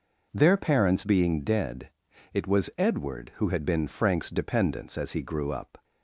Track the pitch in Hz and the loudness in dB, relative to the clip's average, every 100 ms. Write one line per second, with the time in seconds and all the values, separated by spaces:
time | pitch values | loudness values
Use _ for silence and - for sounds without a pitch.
0 | _ _ _ 101 156 196 - 139 95 90 | _ _ _ 2 4 4 2 2 4 2
1 | 104 98 87 80 71 110 71 62 - _ | 2 2 4 0 0 -2 -2 -8 -14 _
2 | _ - - 101 92 98 92 - 202 175 | _ -20 -6 -6 2 0 0 -2 -2 -2
3 | 71 60 58 - 101 82 76 82 76 - | -6 -8 -12 -4 -2 0 0 0 -2 0
4 | 107 87 - 95 80 120 90 58 55 - | 0 0 -2 -4 -2 0 0 -2 -8 -8
5 | 71 82 69 78 71 65 - - _ _ | -6 -6 -6 -4 -4 -6 -10 -20 _ _